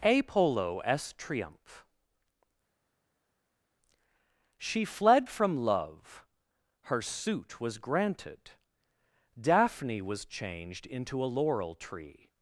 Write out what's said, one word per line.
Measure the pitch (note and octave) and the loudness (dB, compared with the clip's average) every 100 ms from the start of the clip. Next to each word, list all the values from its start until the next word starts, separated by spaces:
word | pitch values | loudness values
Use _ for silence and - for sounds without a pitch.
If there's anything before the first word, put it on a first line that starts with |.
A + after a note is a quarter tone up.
APOLLO | G#3 C4+ C4+ G#3 E3+ A#2 F2+ F2+ | 6 4 2 4 4 4 0 -2
S | A2 D3 - | -2 -2 -2
TRIUMPH. | - - C3+ E2 - - - _ _ _ _ _ _ _ _ _ _ _ _ _ _ _ _ _ _ _ _ _ _ _ _ _ _ _ _ | -14 -6 -6 -6 -12 -20 -20 _ _ _ _ _ _ _ _ _ _ _ _ _ _ _ _ _ _ _ _ _ _ _ _ _ _ _ _
SHE | - A3 G#3+ | -4 -2 -2
fled | - G#3 C4 B3+ | 4 8 8 6
from | - G3+ D3 | 0 2 2
love, | A2+ G2 D#2 D#2+ - - _ _ _ _ _ _ | 2 2 0 -12 -20 -20 _ _ _ _ _ _
her | - A#2+ | -4 -4
suit | - - - G3 - - | -4 -6 -4 -4 -6 -6
was | A#2 A2 | -6 -6
granted, | A#2+ D#3+ G#3 F3 - - - - _ _ _ _ _ _ _ - | -2 0 0 -4 -12 -16 -20 -20 _ _ _ _ _ _ _ -4
Daphne | A#2 F3+ A#3 - C3+ A2 | 4 6 4 0 -6 -4
was | F#2+ G#2 - | -4 -6 -8
changed | - G2+ E2+ E2+ F2+ - | -8 -8 -8 -10 -12 -10
into | C3 B2 C3+ | -8 -6 -4
a | C3 | -2
laurel | B2 D3+ A#2 F2 | 0 0 0 -4
tree. | E2 - F#2 D2 - _ _ | -8 -12 -12 -12 -18 _ _